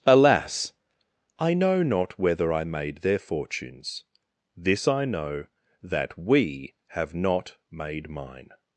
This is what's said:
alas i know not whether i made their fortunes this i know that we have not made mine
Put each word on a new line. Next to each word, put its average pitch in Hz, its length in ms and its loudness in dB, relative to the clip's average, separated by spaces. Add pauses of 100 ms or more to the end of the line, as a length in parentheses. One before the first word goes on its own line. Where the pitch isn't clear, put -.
alas 131 680 6 (640)
i 165 160 0
know 185 300 2
not 98 340 0
whether 85 340 2
i 80 120 0
made 76 340 -6
their 98 220 0
fortunes - 840 -8 (520)
this 95 300 0
i 139 180 0
know 76 420 -6 (360)
that 78 340 -6
we 85 580 -2 (140)
have 80 260 -6
not 90 420 -2 (140)
made 78 380 -10
mine 65 420 -14 (260)